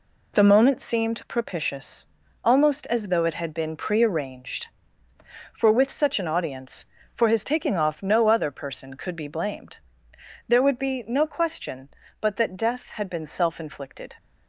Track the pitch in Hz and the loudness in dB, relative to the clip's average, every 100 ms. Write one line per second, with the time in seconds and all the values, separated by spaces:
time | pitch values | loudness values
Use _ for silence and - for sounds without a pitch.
0 | _ _ _ - 202 202 240 262 - 233 | _ _ _ 4 6 8 6 2 -2 0
1 | 226 226 - 240 226 170 - 139 - - | -2 -4 -4 -6 -4 -6 -4 -4 -4 -4
2 | - _ _ _ 226 262 294 277 - 240 | -6 _ _ _ 2 4 4 2 -2 -4
3 | 202 175 165 - 165 156 156 160 - 214 | 0 0 0 -2 -6 -4 -6 -6 -2 2
4 | 226 165 135 127 127 - - _ _ _ | 2 0 -4 -12 -10 -10 -10 _ _ _
5 | _ _ - - - - 220 220 269 - | _ _ -20 -20 -20 2 4 4 2 0
6 | 285 - 170 165 165 131 131 - - _ | 0 0 0 -2 -2 -8 -4 -4 -6 _
7 | _ - 226 220 - 302 311 185 156 151 | _ 0 2 2 0 -2 0 2 0 0
8 | 196 220 220 220 156 - 143 - 135 135 | 0 2 4 2 0 -4 -10 -8 -12 -10
9 | 190 165 147 156 202 - - - _ _ | -8 -6 -8 -4 -6 -6 -14 -20 _ _
10 | _ - - - - 240 269 262 269 262 | _ -20 -20 -20 2 4 4 2 -2 -4
11 | 220 254 311 - 330 - - 131 135 - | -2 0 0 0 -2 -2 -8 -10 -14 -20
12 | - _ 214 202 226 185 220 247 - - | -20 _ -2 0 -4 0 -2 -2 -10 -8
13 | 196 170 151 - 170 - 156 - 135 - | -6 -6 -6 0 -2 -2 -12 -10 -12 -12
14 | - - _ _ | -14 -16 _ _